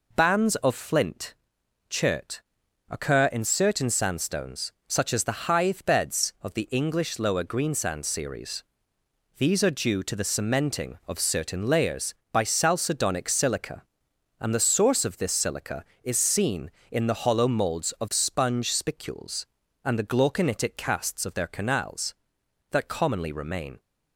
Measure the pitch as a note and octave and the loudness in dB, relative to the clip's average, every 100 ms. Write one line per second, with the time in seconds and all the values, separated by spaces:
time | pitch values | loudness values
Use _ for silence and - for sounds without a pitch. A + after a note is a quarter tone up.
0 | _ - E3 G3+ A3 - C3+ - - D#3+ | _ 2 4 4 2 2 0 0 0 2
1 | F#2 - - _ _ _ _ _ _ - | 2 -4 -16 _ _ _ _ _ _ 0
2 | C#3 D2 - - _ _ _ _ _ - | 0 0 -6 -16 _ _ _ _ _ -8
3 | - C#3 C3+ A#2+ A2 - G3 - B2+ - | 2 4 4 2 -2 2 2 2 0 0
4 | G2+ E2+ - D2+ C2 C2 - _ _ - | 0 -2 -4 -6 -8 -10 -10 _ _ -2
5 | C3+ A#2+ - A2 - E3+ F3+ F#3+ - C3 | 0 0 -2 -4 0 2 2 -2 2 2
6 | D2+ - - _ G2+ - G#2+ B2+ D3+ D#3+ | 2 -2 -4 _ -6 -4 -2 -2 0 -2
7 | D#3+ - G#2+ F#2 E2+ A#2 D3+ C#3+ F#2+ D2+ | -4 -2 0 0 0 -2 -2 -2 -2 -4
8 | C#2 - C#2+ B1 A#1+ - _ _ _ _ | -6 -4 -6 -8 -10 -10 _ _ _ _
9 | _ _ _ - C#3 G3 G3 C#3 A#2+ G2 | _ _ _ 0 2 4 2 2 0 0
10 | - G2+ G2 - G#2+ C3 D3 - C2+ - | -2 -4 -2 -2 0 0 0 -2 -8 -10
11 | - F2+ - F2 D#2 F2 G#2+ D#3+ G#2 C2+ | -10 -4 0 -2 -2 -4 0 2 2 -2
12 | - - _ A2+ A2 - E3 F3 - D3 | -8 -10 _ 0 2 2 2 2 -2 0
13 | G2+ F2+ - - C#3 G#2 - - _ _ | 0 0 -2 0 2 0 -6 -14 _ _
14 | _ _ _ _ A2 A2+ - - F#3+ F3 | _ _ _ _ -2 2 4 6 6 4
15 | A2+ - F#2 - F2+ C#2+ - C2+ - _ | 0 -2 -2 0 -2 -4 -8 -10 -10 _
16 | - A#2+ - G3+ F3+ F2+ C2 _ _ A#2+ | -4 0 2 2 2 0 -8 _ _ -2
17 | A2+ A2 B2 A2+ B2 A2+ F#2+ E2 - - | 0 2 2 4 4 4 2 0 -6 -6
18 | A2 - - - B2+ A#2+ A#2 - - - | -2 0 0 0 0 0 0 -2 -4 -6
19 | - G1+ - - - _ _ _ C3+ A2+ | -10 -10 -8 -10 -10 _ _ _ -2 -2
20 | G#2 A#2+ C#3 - E3+ G#2 A#2+ - - F#2+ | 2 4 4 4 0 0 -4 -4 -4 -2
21 | - - F#2+ - E2+ - G#2+ C3 A1+ - | -4 -6 -6 -4 -4 -4 -2 -2 -2 -8
22 | - - _ _ _ _ _ D3 - - | -8 -8 _ _ _ _ _ -2 -2 0
23 | E3 G2+ E2 D2 D2 F2+ D2 A#1+ _ _ | 0 0 -2 -4 -4 -6 -8 -14 _ _
24 | _ | _